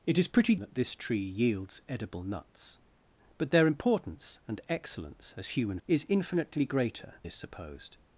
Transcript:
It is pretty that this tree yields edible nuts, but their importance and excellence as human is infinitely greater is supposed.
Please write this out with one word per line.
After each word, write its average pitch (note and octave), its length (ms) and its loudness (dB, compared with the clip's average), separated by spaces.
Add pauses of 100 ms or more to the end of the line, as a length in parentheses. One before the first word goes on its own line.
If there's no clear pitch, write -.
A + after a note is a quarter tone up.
It E3 140 2
is F3+ 100 4
pretty A#3 320 4
that G2+ 140 -10
this - 220 -2
tree G2+ 300 -2
yields G2 600 0
edible G2+ 380 -8
nuts, - 560 -10 (560)
but - 160 -2
their D#3+ 160 8
importance - 800 0
and G#2+ 220 -6
excellence - 680 -8
as - 140 -10
human G2+ 360 -2
is D3+ 220 2
infinitely F3 560 0
greater B2+ 600 -2
is E2+ 100 -8
supposed. - 640 -12 (200)